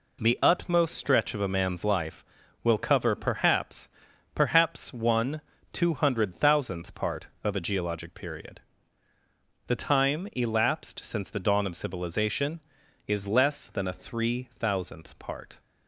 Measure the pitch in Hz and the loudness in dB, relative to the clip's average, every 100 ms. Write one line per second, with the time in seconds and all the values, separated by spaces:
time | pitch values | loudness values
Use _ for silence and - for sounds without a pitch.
0 | _ _ 113 - 143 180 - 175 165 - | _ _ 0 4 4 4 2 2 2 -2
1 | - 127 - 107 98 95 92 90 104 95 | 2 2 2 -2 0 2 0 0 0 0
2 | 80 - _ _ _ _ 117 110 - 139 | -2 -10 _ _ _ _ 2 2 2 2
3 | 117 104 - 107 175 127 - - - _ | 2 0 -2 0 2 2 -2 -12 -16 _
4 | - _ _ - 143 165 170 - - 123 | -20 _ _ -2 4 4 2 -4 -10 -2
5 | 113 113 120 151 _ _ _ - 170 151 | 2 2 0 -4 _ _ _ -2 0 2
6 | 147 113 104 87 147 151 131 87 82 - | 2 2 0 2 2 4 0 -6 -8 -4
7 | 87 78 - _ 104 98 85 98 87 82 | -4 -4 -10 _ -2 -2 -2 -2 -2 -4
8 | 82 - 87 78 - - _ _ _ _ | -8 -10 -10 -8 -12 -18 _ _ _ _
9 | _ _ _ _ _ _ - 120 - 139 | _ _ _ _ _ _ -4 -4 2 2
10 | 135 151 196 127 120 110 120 - - - | 2 0 -6 -2 0 2 0 -2 -8 -10
11 | - 107 95 104 95 101 101 87 98 90 | -6 -4 -4 -2 2 2 0 -4 -4 -4
12 | 87 92 107 - 143 165 _ _ _ _ | -2 0 -2 0 -4 -4 _ _ _ _
13 | - 107 98 113 139 - - - 95 92 | -2 -2 2 2 2 0 -6 -4 -4 -6
14 | - 117 117 120 127 _ 110 98 90 80 | -8 -2 0 -2 -6 _ 0 0 -4 -10
15 | - - - 69 69 - _ _ | -16 -14 -10 -10 -12 -20 _ _